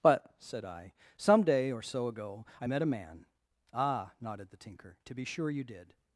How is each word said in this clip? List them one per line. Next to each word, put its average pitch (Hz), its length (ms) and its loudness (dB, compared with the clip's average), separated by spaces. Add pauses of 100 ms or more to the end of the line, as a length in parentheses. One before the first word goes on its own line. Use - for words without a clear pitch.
"But," - 360 6
said - 280 -12
I, 90 280 -12 (240)
"some 208 260 6
day 135 280 4
or 117 100 -6
so 123 260 -4
ago 107 380 -8 (160)
I 120 60 -6
met 135 180 -2
a 160 40 0
man" 87 400 -6 (460)
"Ah!" 120 480 -4
nodded 104 300 -10
the 104 60 -20
Tinker, 95 480 -20
"to 131 100 -14
be 127 100 -8
sure 156 260 -4
you 143 140 -4
did." 95 300 -16 (200)